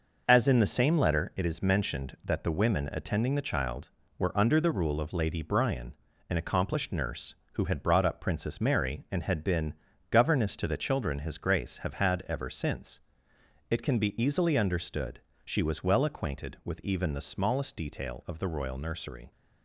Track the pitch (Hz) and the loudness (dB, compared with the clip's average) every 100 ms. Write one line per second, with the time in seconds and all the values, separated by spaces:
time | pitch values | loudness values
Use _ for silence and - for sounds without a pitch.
0 | _ _ - 127 123 127 101 - 135 165 | _ _ 6 6 8 6 6 4 4 4
1 | 95 76 87 - 87 80 95 98 98 69 | 4 2 0 -2 -2 0 2 2 2 -4
2 | 65 - - 78 85 80 113 85 71 - | -6 -8 -4 -2 0 2 2 2 -2 -4
3 | - 104 123 143 - 73 64 60 - _ | -2 0 0 -2 -2 -2 -2 -6 -12 _
4 | _ - 92 - 113 156 165 113 80 73 | _ -4 0 2 4 4 2 0 0 0
5 | 78 87 80 80 78 104 131 67 60 - | -2 0 0 0 0 0 0 -2 -6 -14
6 | _ _ - 85 - 95 92 78 - 87 | _ _ -4 -4 0 0 0 -2 -2 -2
7 | 62 - - - _ - 85 76 87 87 | -4 -6 -10 -10 _ -4 -2 0 4 4
8 | 92 - - 80 76 - 120 127 65 69 | 4 0 -4 -2 -4 -2 0 0 0 -4
9 | - 90 85 82 85 85 78 - _ _ | -6 -4 -2 -2 0 0 0 -6 _ _
10 | _ 113 131 147 104 - 80 76 - 135 | _ 4 4 2 0 -2 -2 -2 0 -2
11 | 101 71 76 73 90 92 62 - 76 - | 0 -2 -4 -4 0 0 0 -6 -6 0
12 | 98 90 - 78 65 - 156 65 - - | 0 0 -2 -4 -4 -2 -2 -4 -8 -14
13 | _ _ _ _ _ _ _ 117 - 120 | _ _ _ _ _ _ _ -2 0 2
14 | 101 - 127 143 170 143 101 87 - 76 | 2 2 0 2 2 2 2 0 -2 -4
15 | 60 - _ _ - - 78 78 92 107 | -6 -8 _ _ -4 0 0 0 2 2
16 | 147 - 76 67 69 - 87 85 98 92 | 2 -2 -6 -4 -8 -10 -10 -6 -2 0
17 | 87 71 - - 98 131 139 - 76 - | 0 -2 -4 -2 -2 -2 -4 -6 -8 -6
18 | 65 60 - 80 92 80 65 65 78 80 | -8 -8 -10 -6 -4 -2 -4 -4 -4 -6
19 | - 60 60 _ _ _ | -8 -12 -16 _ _ _